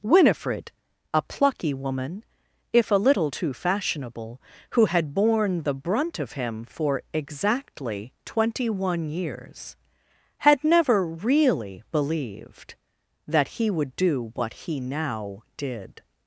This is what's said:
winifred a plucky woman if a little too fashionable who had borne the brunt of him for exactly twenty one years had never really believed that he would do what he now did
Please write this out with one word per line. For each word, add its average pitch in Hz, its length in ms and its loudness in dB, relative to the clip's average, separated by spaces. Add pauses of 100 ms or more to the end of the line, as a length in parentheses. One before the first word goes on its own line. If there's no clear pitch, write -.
winifred 208 680 4 (420)
a 156 80 4
plucky 190 540 -2
woman 135 480 -6 (500)
if 233 160 4
a 196 140 2
little 214 260 2
too 143 260 -4
fashionable 127 880 -6 (300)
who 226 140 4
had 160 280 0
borne 202 500 2
the 143 120 0
brunt 214 440 -2
of 139 140 -4
him 117 300 -4
for 139 400 -2 (100)
exactly 143 1000 -4 (100)
twenty 226 460 -2
one 180 400 -2
years 151 680 -8 (640)
had 294 240 6
never 302 400 4
really 165 880 0
believed 143 840 -4 (500)
that 151 220 4 (120)
he 220 120 2
would 151 240 -2
do 139 400 0
what 113 180 -2
he 151 260 -6
now 123 640 -4 (160)
did 123 460 -8 (220)